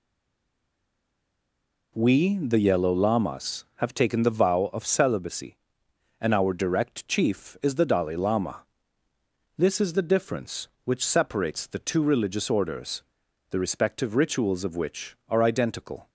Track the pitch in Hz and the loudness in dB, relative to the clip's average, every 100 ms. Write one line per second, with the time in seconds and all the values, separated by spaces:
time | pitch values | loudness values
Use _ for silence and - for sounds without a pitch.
0 | _ _ _ _ _ _ _ _ _ _ | _ _ _ _ _ _ _ _ _ _
1 | _ _ _ _ _ _ _ _ _ 117 | _ _ _ _ _ _ _ _ _ 0
2 | 117 131 185 202 139 110 101 92 90 92 | 4 4 2 0 0 2 4 4 2 2
3 | 104 117 92 67 - - - - 123 - | 2 2 0 -4 -10 -12 -16 -6 -6 0
4 | 117 113 117 110 95 90 95 104 - - | 0 2 0 2 2 4 0 -4 -4 2
5 | 139 107 87 - 64 _ _ _ _ _ | 2 2 -4 -10 -14 _ _ _ _ _
6 | _ _ 113 104 95 90 92 90 120 - | _ _ 0 2 2 0 0 0 -2 -8
7 | - - 147 95 - - 139 135 160 95 | -6 0 0 -2 -10 -4 -2 0 2 2
8 | 78 82 98 110 82 - _ _ _ _ | 0 -2 0 0 -4 -10 _ _ _ _
9 | _ _ _ _ _ - 185 - 196 170 | _ _ _ _ _ 0 0 2 -2 -2
10 | 160 190 - 73 120 - - _ - 123 | 2 0 0 -10 -8 -12 -14 _ -4 -2
11 | - 170 - 104 82 - - 98 - 165 | 0 0 0 -2 -2 -4 -10 -8 -2 0
12 | 151 135 101 104 - 107 87 67 64 - | 2 2 0 -2 0 0 0 -4 -8 -12
13 | _ _ _ _ _ 95 92 - 110 - | _ _ _ _ _ -4 -2 0 -2 0
14 | 120 113 160 - 104 92 92 85 76 - | -2 0 0 0 -2 -2 -4 -4 -6 -6
15 | - _ _ 113 117 113 117 - - - | -16 _ _ 2 2 2 -2 -4 -12 -14
16 | - | -12